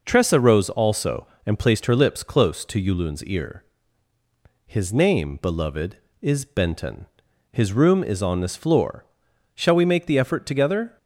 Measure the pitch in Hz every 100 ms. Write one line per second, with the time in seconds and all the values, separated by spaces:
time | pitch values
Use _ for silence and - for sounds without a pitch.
0 | - 240 240 151 120 107 92 - 110 104
1 | 80 58 - _ - 104 127 110 - 120
2 | 135 - - 147 95 - - 107 95 90
3 | 82 73 - 95 67 - _ _ _ _
4 | _ _ _ _ _ _ _ 107 90 117
5 | 190 147 73 71 90 82 78 73 87 -
6 | _ _ 143 143 135 - 85 80 71 50
7 | - _ _ _ _ - 101 107 165 190
8 | - 95 98 90 90 - 160 151 78 -
9 | _ _ _ _ _ - - 170 175 175
10 | - 139 127 165 - 139 143 202 233 _